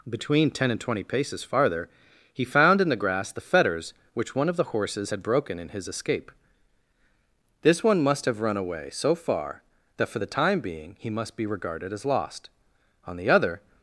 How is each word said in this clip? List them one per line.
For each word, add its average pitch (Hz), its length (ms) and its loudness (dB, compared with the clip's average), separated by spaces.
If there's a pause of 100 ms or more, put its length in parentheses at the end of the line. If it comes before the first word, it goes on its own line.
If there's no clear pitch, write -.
Between 147 400 2
ten 131 220 0
and 113 100 -4
twenty 104 220 -4
paces 117 400 -4
farther 98 460 0 (440)
he 127 120 -2
found 175 360 6
in 175 80 2
the 131 60 2
grass 95 360 -2
the - 100 -10
fetters 95 520 2 (200)
which - 220 -4
one 143 140 2
of 175 60 -4
the 170 160 -2
horses 101 400 -4
had 98 120 -4
broken 110 360 0
in 85 120 -10
his 95 180 -8
escape. - 440 -4 (1300)
This 170 220 4
one 208 180 4
must 139 240 2
have 113 140 -2
run 107 160 0
away 85 360 -6
so 156 240 0
far 82 480 -4 (340)
that 110 100 0
for - 120 -8
the 101 80 -2
time 170 340 0
being 85 380 -10
he 117 120 -8
must 110 260 -6
be 110 100 -4
regarded 92 460 -6
as 104 120 -10
lost. 127 460 -4 (560)
On 90 100 -10
the 92 140 -2
other 113 320 4 (200)